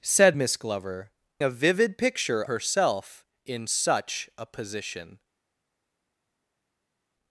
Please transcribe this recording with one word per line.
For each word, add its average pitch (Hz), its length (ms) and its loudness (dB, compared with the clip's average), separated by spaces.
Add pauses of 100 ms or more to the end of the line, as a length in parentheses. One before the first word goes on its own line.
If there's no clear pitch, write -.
said 190 360 6
Miss 135 220 0
Glover, 98 540 -6 (320)
a 139 80 2
vivid 175 480 2
picture 139 460 -2
herself 117 800 -2 (200)
in 117 220 -8
such - 720 -2
a 113 80 -10
position. 98 760 -10 (2000)